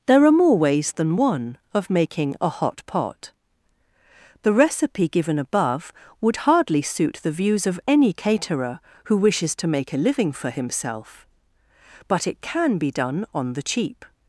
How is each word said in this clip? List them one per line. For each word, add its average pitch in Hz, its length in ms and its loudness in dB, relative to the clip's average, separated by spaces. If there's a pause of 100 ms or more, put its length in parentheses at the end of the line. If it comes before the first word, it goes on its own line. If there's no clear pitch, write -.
There 277 180 8
are 302 60 8
more 320 260 6
ways 147 360 2
than 160 220 0
one 151 440 -2 (160)
of 202 160 -2
making 156 500 0
a 170 80 0
"hot - 380 -4
pot." - 480 -6 (1080)
The 214 100 2
recipe 247 560 2
given 160 280 -2
above 143 540 -2 (300)
would 226 260 0
hardly 294 340 2
suit - 400 -4
the 156 140 -4
views 202 300 0
of 185 200 -4
any 277 280 4
caterer 147 680 -2 (300)
who 107 80 4
wishes 180 380 0
to 170 120 -4
make 139 240 -2
a 135 60 -4
living 196 340 0
for 127 200 -8
himself; 117 760 -8 (800)
but 180 180 0
it - 140 -4
can 311 380 -2
be 147 140 0
done 139 420 -4
on 127 200 -4
the 139 80 -6
cheap. - 440 -6 (220)